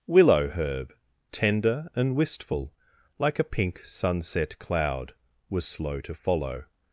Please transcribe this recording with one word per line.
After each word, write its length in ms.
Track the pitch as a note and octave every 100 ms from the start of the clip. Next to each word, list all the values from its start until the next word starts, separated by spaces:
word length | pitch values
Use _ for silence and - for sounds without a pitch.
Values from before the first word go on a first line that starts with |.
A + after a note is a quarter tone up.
| -
Willow 420 | F3 E3 D#2+ C#2+
herb, 460 | E2+ D2+ C2 C2 - _ _ _
tender 580 | - G#2+ G#2+ A2 B2+ D#3+
and 200 | - C3
wistful, 580 | C3 D#3 - - D2 C2+ _ _ _ _ _
like 220 | D3 -
a 40 |
pink 380 | - - F#2 -
sunset 760 | - - F#2 F2 F2 F2 D#2 -
cloud, 540 | - E2+ D2+ C2 B1+ - _ _ _
was 160 | F#2
slow 380 | - - D2+ C#2+
to 140 | -
follow. 500 | D#2+ - E2+ C2+ C2 - _ _